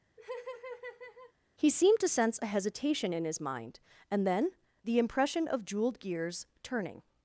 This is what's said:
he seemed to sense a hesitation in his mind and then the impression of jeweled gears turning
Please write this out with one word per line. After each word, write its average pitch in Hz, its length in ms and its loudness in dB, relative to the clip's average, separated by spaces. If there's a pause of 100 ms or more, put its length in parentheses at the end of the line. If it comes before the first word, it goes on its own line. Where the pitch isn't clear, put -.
(1600)
he 302 140 6
seemed 415 300 6
to 370 60 2
sense 226 320 2
a 240 60 -4
hesitation 208 680 -2
in 165 140 -2
his 156 140 -4
mind 131 400 -6 (320)
and 202 160 4
then 220 240 2 (320)
the 233 140 2
impression 269 500 2
of 240 160 -2
jeweled 214 360 -2
gears 170 460 -4 (160)
turning 185 400 -6 (220)